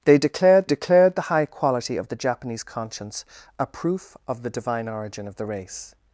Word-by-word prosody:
They 145 0 +9
declared 185 +6 +5
declared 180 +4 +5
the 185 -2 -4
high 155 -3 +3
quality 125 -4 -2
of - - -5
the - - -7
Japanese 120 -1 -4
conscience 110 -2 -9 0.4
a - - -1
proof 180 +3 -5
of 125 -3 -6
the 120 - -6
divine 115 -1 -5
origin 105 -2 -9
of 100 - -14
the 110 - -7
race. 100 -3 -9
125 Hz, 185 wpm, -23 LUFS, 110-155 Hz, 0.4 s, They